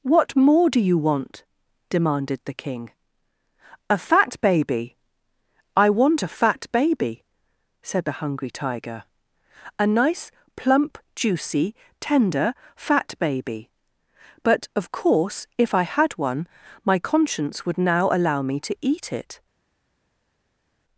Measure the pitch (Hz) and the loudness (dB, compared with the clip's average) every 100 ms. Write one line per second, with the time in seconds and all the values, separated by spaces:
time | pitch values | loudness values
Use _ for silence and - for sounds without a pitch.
0 | 254 330 - 262 269 311 349 240 190 175 | 4 2 4 4 6 6 4 2 2 2
1 | 151 143 135 - _ _ _ _ _ 175 | 2 0 -4 -16 _ _ _ _ _ 0
2 | 165 143 135 135 - 139 147 123 117 _ | 0 0 -4 -6 -8 -10 -10 -10 -12 _
3 | _ _ _ _ _ _ - - _ 196 | _ _ _ _ _ _ -20 -20 _ -4
4 | - 349 254 - 208 175 143 120 120 _ | 2 2 2 0 2 2 0 -4 -6 _
5 | _ _ _ _ _ _ _ - 208 208 | _ _ _ _ _ _ _ 2 4 4
6 | 277 320 175 - 226 - - 233 302 311 | 2 2 -4 0 0 0 -4 -2 0 0
7 | 120 113 _ _ _ _ _ _ - 190 | -4 -6 _ _ _ _ _ _ -6 -6
8 | 165 135 151 139 127 - 139 120 120 113 | -4 -6 -6 -6 -8 -6 -6 -6 -10 -14
9 | - _ _ _ _ - - - 208 220 | -16 _ _ _ _ -20 -20 -2 0 2
10 | 269 349 - _ _ - 254 269 294 - | 2 -2 -12 _ _ -4 2 2 2 -6
11 | _ - 226 175 - 151 180 - _ _ | _ -4 -2 -2 -2 -2 -2 -6 _ _
12 | - 294 208 147 180 - - _ - 294 | 0 2 2 2 -2 -4 -20 _ -2 -2
13 | - - 160 135 127 110 110 _ _ _ | -2 -4 -4 -4 -6 -10 -12 _ _ _
14 | _ _ - _ 226 233 - - 180 - | _ _ -20 _ 0 0 0 -6 -6 -2
15 | 349 185 190 - - - 233 190 175 - | 2 2 0 -6 -10 -2 0 0 0 0
16 | 311 - 139 131 170 _ - - - 190 | 0 0 -4 -4 -8 _ -20 -8 -2 -2
17 | - 311 311 - 147 - - 170 180 170 | 0 0 0 -2 -6 -4 -6 0 0 2
18 | 185 180 175 143 135 139 - - 254 320 | 2 2 0 0 -2 -4 -6 -4 -2 -4
19 | - 120 - - _ _ _ _ _ _ | -6 -10 -10 -20 _ _ _ _ _ _
20 | _ _ _ _ _ _ _ _ _ | _ _ _ _ _ _ _ _ _